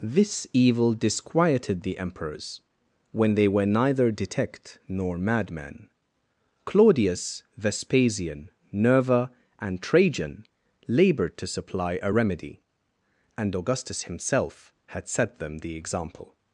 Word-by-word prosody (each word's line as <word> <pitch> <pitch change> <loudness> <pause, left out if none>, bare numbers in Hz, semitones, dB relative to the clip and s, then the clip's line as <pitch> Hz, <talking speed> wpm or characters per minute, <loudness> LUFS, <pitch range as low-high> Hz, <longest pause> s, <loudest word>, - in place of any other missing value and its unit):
This 205 - +1
evil 120 -2 +4
disquieted 115 - +1
the 95 0 -5
emperors, 80 -4 -8 0.5
when 110 -1 +2
they 105 -1 +5
were 100 0 +2
neither 125 +4 +3
detect 100 -3 -6
nor 95 -1 -4
madmen; 90 -7 -4 0.8
Claudius, 190 - +4
Vespasian, 105 - 0 0.2
Nerva, 125 +3 +3 0.3
and 95 -3 -6
Trajan 160 - +2 0.4
labored - - +3
to - - -8
supply 90 -1 -4
a 100 - -1
remedy, 100 -9 -1 0.8
and 100 -3 -2
Augustus 125 +8 -3
himself - - -3
had - - -11
set - - -2
them 75 +1 -9
the 80 +1 -9
example. 80 +1 -8
105 Hz, 110 wpm, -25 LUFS, 90-125 Hz, 0.8 s, they